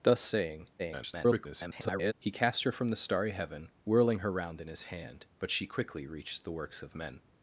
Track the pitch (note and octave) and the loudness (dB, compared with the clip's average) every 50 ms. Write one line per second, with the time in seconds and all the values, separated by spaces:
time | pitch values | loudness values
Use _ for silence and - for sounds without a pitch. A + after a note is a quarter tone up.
0 | - B2 A#2+ - - - - G#2+ F2+ D#2+ D#2 D#2 D#2 - _ - F#2 E2 D#2 C#2+ | 8 6 6 6 4 2 2 2 2 0 -2 -8 -12 -16 _ -6 -4 -4 -4 -6
1 | C#2+ - - E2+ - A#2+ A#2 A2 - D2 - - F2 F2 - - - G#2+ F#2 G2 | -6 -6 -6 4 4 6 4 4 0 -6 -8 -8 -8 -8 -8 -4 -4 -2 0 2
2 | E3+ - A2 _ - G#2+ G2 - A#2+ A#2+ - - - C3 - - B2+ A#2 A2 - | 0 0 -2 _ -4 -4 2 4 2 2 2 2 0 0 0 0 -2 0 0 0
3 | - - G#2 F#2 G2+ A2 F#2+ F#2+ F2+ D2 D2+ D2 D#2+ - _ _ _ G#2+ A2 A#2+ | 2 2 2 2 2 0 -2 -4 -6 -6 -6 -12 -12 -14 _ _ _ 4 6 6
4 | A#2+ A#2 A2+ G2 G2 G#2 F#2 F#2 F2 E2+ E2 D#2+ E2 D#2+ D#2+ - - - F#2+ E2+ | 8 6 4 2 0 0 0 0 -2 -4 -6 -8 -8 -8 -8 -10 -8 -8 -8 -10
5 | E2 - - - - _ _ _ F#2+ F#2 - - F#2+ - - - F#2 - - D#2+ | -10 -12 -14 -16 -20 _ _ _ -4 -2 0 -2 -2 -2 -2 -4 -4 -2 -6 -8
6 | C#2 C#2 D#2+ D2 C#2+ - - - - F2+ E2 D#2+ D2+ D2+ - - - D2 - E2 | -8 -6 -8 -8 -8 -8 -10 -8 -6 -6 -4 -4 -6 -8 -8 -12 -14 -12 -10 -8
7 | D#2+ D2 B1+ E2+ _ _ _ _ | -8 -8 -10 -12 _ _ _ _